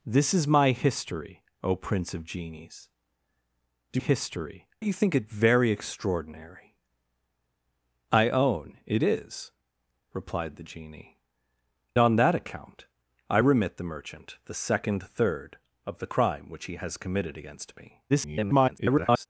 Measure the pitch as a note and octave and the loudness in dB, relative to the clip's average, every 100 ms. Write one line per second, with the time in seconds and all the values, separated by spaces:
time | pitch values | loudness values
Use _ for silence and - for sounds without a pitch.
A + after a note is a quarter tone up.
0 | - B2 D3 F#3+ C#3+ D3 C#3 B2 C#3+ - | 2 2 4 2 4 4 4 4 0 0
1 | - D#2+ D2+ - _ _ G2 F#2 - G2+ | -6 -8 -8 -16 _ _ -2 -2 0 -2
2 | F2 E2+ E2 F2+ E2 D#2+ E2 - - _ | -2 -8 -8 -8 -8 -12 -16 -20 -20 _
3 | _ _ _ _ _ _ _ _ _ C3+ | _ _ _ _ _ _ _ _ _ -4
4 | - - - F2+ D2+ - _ _ G#3+ F#3 | 0 0 0 -8 -8 -12 _ _ -4 0
5 | G3+ C#3 G#2+ G#2 A2+ B2 A#2+ G2+ - - | 2 2 -2 2 4 6 4 0 -4 -4
6 | G#2 F2 D#2 D#2 E2 F2+ _ _ _ _ | -2 -2 -4 -14 -16 -20 _ _ _ _
7 | _ _ _ _ _ _ _ _ _ _ | _ _ _ _ _ _ _ _ _ _
8 | _ A2+ A#2 B2+ C3+ F2 C#2+ - - A2 | _ 2 4 2 2 0 -6 -20 -4 0
9 | E3+ G3 - - - _ _ _ _ _ | 0 0 -6 -16 -18 _ _ _ _ _
10 | _ F#2+ - F2 E2 D2+ E2 E2 D#2+ D#2 | _ -12 -6 -6 -6 -10 -16 -14 -16 -18
11 | - _ _ _ _ _ _ _ _ B2 | -20 _ _ _ _ _ _ _ _ 4
12 | A#2+ A2 C3+ F3 - D2+ C#2 - - _ | 6 6 4 2 -6 -14 -16 -20 -20 _
13 | _ _ _ G#2 B2+ C3 F2+ - F2+ D2+ | _ _ _ 4 6 4 2 -4 -8 -8
14 | - D#2+ - - - - - G#2+ - G2 | -10 -16 -18 -20 -12 -10 -2 -2 0 -4
15 | F#2+ - A2 D2 C#2+ - _ _ - F#2 | -6 0 0 0 -10 -20 _ _ -14 -10
16 | - - A2 D2 D#2+ D#2+ - E2+ F2+ - | -4 0 0 0 -10 -14 -10 -8 -8 -8
17 | F#2 F#2+ E2+ D2 D2 D2 - - - _ | -4 -2 -4 -8 -14 -16 -18 -18 -20 _
18 | _ C#3+ D2 D2+ G2+ C#3 C3 - - C#3+ | _ 0 0 -4 2 4 4 2 0 2
19 | E3 A#2+ | 4 2